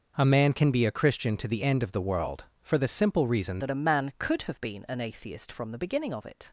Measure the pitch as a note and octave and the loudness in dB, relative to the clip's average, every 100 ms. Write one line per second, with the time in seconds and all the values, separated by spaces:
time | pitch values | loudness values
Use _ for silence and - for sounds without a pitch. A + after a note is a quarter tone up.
0 | _ - C3+ C#3 C#3+ - D3 B2+ A2+ - | _ 2 6 6 4 4 2 4 2 2
1 | D3+ - A#2 G#2+ G#2+ G#2+ C#3 C3+ F#2+ G#2 | 2 2 -2 -2 -2 -2 0 0 0 -2
2 | F#2 F2+ D2+ C#2+ - _ - D3+ B2+ - | 0 0 -2 -6 -16 _ -2 0 2 2
3 | G#3 F#3+ B2 A#2 F#2 F#2+ C3 C3+ D#3+ D3 | 2 2 2 0 0 -4 -4 -2 0 0
4 | C#3 - - D#4+ - - A#2+ G2+ - B2 | -2 -6 -2 -2 -2 -6 -8 -8 -8 -6
5 | A#2 - A2 D#2 - - A2 A#2+ F3+ C#4+ | -6 -8 -12 -10 -10 -8 -8 -6 -4 -4
6 | D4+ A#2 - - - | -4 -8 -10 -18 -20